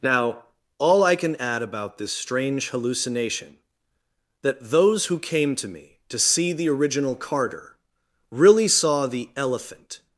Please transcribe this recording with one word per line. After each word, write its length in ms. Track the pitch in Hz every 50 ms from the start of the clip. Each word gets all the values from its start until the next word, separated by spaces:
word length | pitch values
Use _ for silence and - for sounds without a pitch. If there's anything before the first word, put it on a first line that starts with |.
Now, 420 | - 131 127 123 120 120 110 - - _ _ _ _ _ _
all 260 | _ 139 165 185 196 196
I 120 | 180 180
can 200 | 170 170 160 156
add 260 | - 123 123 120 117
about 380 | 117 107 113 107 104 98 - -
this 140 | 104 101
strange 560 | - - - - 127 127 135 135 139 135 - -
hallucination 880 | - 127 117 123 127 - - 127 120 120 117 110 - - - - 73 _ _ _ _ _ _ _ _ _ _ _ _ _ _ _ _ _
that 280 | - 139 131 - 123 107
those 360 | 135 160 185 208 220 202 -
who 120 | - 175 160
came 360 | - - 165 156 147 143 135
to 100 | - -
me 320 | 101 90 76 73 _ _ _ _ _
to 100 | - 113
see 340 | - - - 165 170 175
the 160 | 170 151 170 156
original 460 | 143 135 147 143 131 143 143 135 127
"Carter," 640 | - - - 147 139 127 113 - - - - _ _ _ _ _ _ _ _ _ _ _ _
really 380 | 113 123 160 202 214 220 220 190
saw 380 | - - - 156 147 143 139
the 220 | 127 123 127 117 - _
"Elephant." 680 | 135 139 131 127 113 - - - - _ _ - - _ _ _